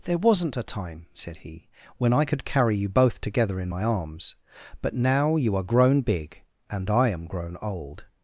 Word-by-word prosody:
"There 175 0 0
wasn't 175 - +3
a 120 - -2
time," 85 -6 -7
said 85 -1 -4
he, 80 +2 -16 0.3
"when 120 -1 +3
I 150 +5 +4
could 145 -2 -3
carry 120 -6 +2
you 100 0 -2
both 125 +4 +3
together 105 -3 0
in 90 -1 -5
my 90 +4 -4
arms! 90 -8 -2 0.5
But - - -3
now 135 +5 +3
you 115 -9 +1
are 95 - 0
grown 125 +8 +5
big, 85 -8 -3 0.3
and 100 0 -4
I 125 +3 +4
am 85 -3 -7
grown 85 0 -7
old." 85 -9 -7
105 Hz, 195 wpm, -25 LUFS, 90-130 Hz, 0.5 s, grown